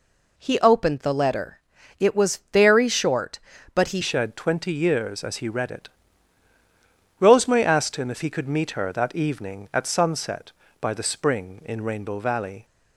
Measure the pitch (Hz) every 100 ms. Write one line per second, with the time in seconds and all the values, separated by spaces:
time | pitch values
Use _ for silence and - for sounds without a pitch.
0 | _ _ _ _ - 262 226 233 165 143
1 | 147 139 139 110 - - _ _ - _
2 | 196 202 196 - _ 196 208 214 247 -
3 | 175 127 98 - - - - - 208 190
4 | - 139 113 - - 165 180 151 170 135
5 | 104 101 117 - 117 117 123 - - _
6 | _ _ _ _ _ _ _ _ _ _
7 | _ _ 190 247 254 240 190 156 - -
8 | 127 120 156 165 135 151 160 - 95 92
9 | 123 - 151 127 98 98 101 127 - -
10 | 170 156 - 101 - _ _ _ 113 110
11 | - - 151 117 92 95 - 113 110 107
12 | 104 101 120 120 98 95 _ _ _